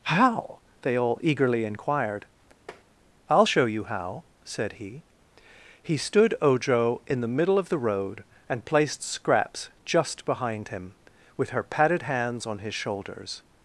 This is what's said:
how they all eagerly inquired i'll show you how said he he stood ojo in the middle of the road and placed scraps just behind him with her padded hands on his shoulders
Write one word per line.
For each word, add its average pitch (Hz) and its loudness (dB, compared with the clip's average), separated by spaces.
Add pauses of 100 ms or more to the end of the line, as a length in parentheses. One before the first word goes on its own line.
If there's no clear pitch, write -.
how 226 0 (200)
they 123 0
all 120 0
eagerly 131 2
inquired 107 -4 (1040)
i'll 185 8
show 170 4
you 107 -2
how 101 -8 (200)
said - -6
he 113 -14 (800)
he 160 -2
stood 208 4
ojo 120 4
in 131 -2
the 117 -2
middle 170 2
of 180 -4
the 180 0
road 101 -2 (260)
and 123 -4
placed 151 0
scraps - 0 (160)
just - -2
behind 113 -4
him 92 -10 (420)
with 131 -2
her 123 0
padded 156 0
hands 120 -4
on 107 -6
his 101 -8
shoulders 98 -8 (220)